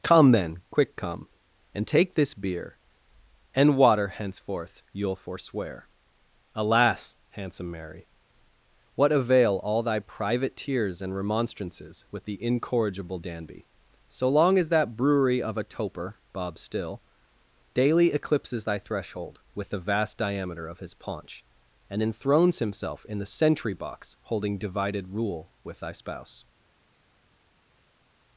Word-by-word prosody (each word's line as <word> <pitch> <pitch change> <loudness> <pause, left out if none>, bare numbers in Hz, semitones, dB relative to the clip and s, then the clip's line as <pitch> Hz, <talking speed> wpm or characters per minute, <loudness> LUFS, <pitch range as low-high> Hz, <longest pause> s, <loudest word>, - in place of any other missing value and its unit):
Come, 160 -6 +10
then, 90 -7 +3
quick - - +2
come, - - -7 0.5
and 105 +1 -2
take 180 - +4
this 145 -2 +3
beer, 95 -3 -6 0.8
And 140 +1 +6
water 105 -6 +7
henceforth 95 0 -8
you'll 100 -1 -2
forswear." 95 - -9 0.7
Alas! 115 +3 +3
Handsome 90 -3 -9
Mary. 80 -1 -13 0.9
What 145 +2 +5
avail 125 -8 +5
all 110 +3 +1
thy 110 -2 0
private 115 +5 -2
tears 105 -10 -2
and 95 0 -5
remonstrances 100 -3 -4
with - - -10
the 105 -2 -7
incorrigible 105 -6 -1
Danby, 85 -2 -11 0.4
so 130 - -1
long 160 +8 +6
as 175 -4 +2
that 155 -8 +3
brewery 130 -2 +4
of - - -4
a - - -1
toper, - - -7 0.2
Bob 90 -3 -6
Still, - - -6 0.7
daily 160 +7 +5
eclipses 140 -6 -1
thy 105 -2 -1
threshold - - -7
with 100 -1 -7
the 105 - -4
vast 105 +3 -1
diameter 95 -6 -4
of 85 - -12
his - - -11
paunch, - - -11 0.5
and 100 +2 -3
enthrones 140 +10 +3
himself 105 -4 -4
in 105 -1 -6
the 100 - -5
sentry 155 -2 +2
box, 90 - -11
holding 105 -3 -3
divided 100 -1 -3
rule 100 -6 -5
with - - -12
thy - - -6
spouse? - - -10
105 Hz, 130 wpm, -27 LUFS, 95-130 Hz, 0.9 s, Come